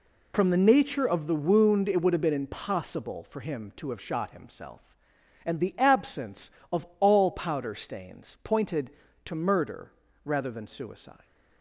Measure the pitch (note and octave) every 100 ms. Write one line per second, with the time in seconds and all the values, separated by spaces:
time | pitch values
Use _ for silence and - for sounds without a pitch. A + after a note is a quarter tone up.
0 | _ _ _ - F#3 F3+ G3 C4+ C#4+ -
1 | C4 F3 D3+ D#3 D3 G#3 G#3+ G#3 G3 F3+
2 | F3+ E3+ D#3+ C#3+ C#3 - - F#3+ - D#3
3 | A#2 F2+ - C#3+ C3 B2+ G#2 - D3 A2+
4 | - B2+ G#2 F2 F#2 - D2 A#1 _ _
5 | _ _ _ _ E3 E3+ F#3 - C4+ C4
6 | - - A2+ G2 - _ _ E3+ - _
7 | G3+ G#3 F#3 - F3+ C#3+ A#2 G2+ - G#2+
8 | F#2 F#2+ - - - A3 A3 D#3+ C3 -
9 | _ _ - D#3+ F3 G3 C#3 F#2+ - _
10 | _ _ C#3+ C#3+ B2+ A2 G#2 - A2+ G2+
11 | - - _ _ _ _